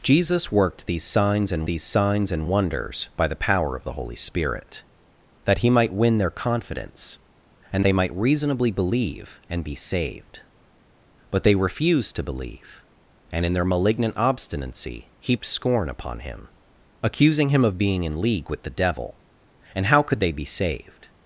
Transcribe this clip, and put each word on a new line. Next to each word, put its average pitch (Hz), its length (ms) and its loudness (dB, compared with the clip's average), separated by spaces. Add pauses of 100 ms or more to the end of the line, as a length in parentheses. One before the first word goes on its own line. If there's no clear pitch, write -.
Jesus 170 480 2
worked 98 360 2
these 85 180 0
signs 101 460 2
and 80 180 -2
these 82 180 -2
signs 101 460 2
and 80 180 -2
wonders 82 640 -2
by 82 140 0
the 73 80 -4
power 80 400 0
of 64 80 -10
the 64 80 -6
Holy 58 240 -8
Spirit, - 680 -4 (600)
that 98 140 2
he 117 100 2
might 120 240 4
win 113 240 4
their 95 140 2
confidence, - 880 -6 (520)
and 95 140 0
they 98 100 6
might 92 200 2
reasonably 135 580 0
believe 98 760 -2
and 85 140 -4
be 71 120 -6
saved. - 680 -4 (920)
But 95 140 0
they 104 100 8
refused 127 600 0
to 80 60 -4
believe, 64 600 -10 (480)
and 85 140 0
in 87 80 0
their 90 120 0
malignant 104 520 0
obstinacy 69 1040 -4
heaped - 240 -2
scorn 117 440 -2
upon 60 300 -10
Him, 57 300 -14 (540)
accusing 147 460 2
Him 139 160 4
of 95 120 0
being 95 260 0
in 78 180 -4
league 104 280 -2
with 76 140 -6
the 76 80 -8
Devil; 71 500 -4 (540)
and 95 120 -2
how 147 160 4
could 127 160 0
they 90 140 0
be 73 120 -6
saved? - 640 -4 (160)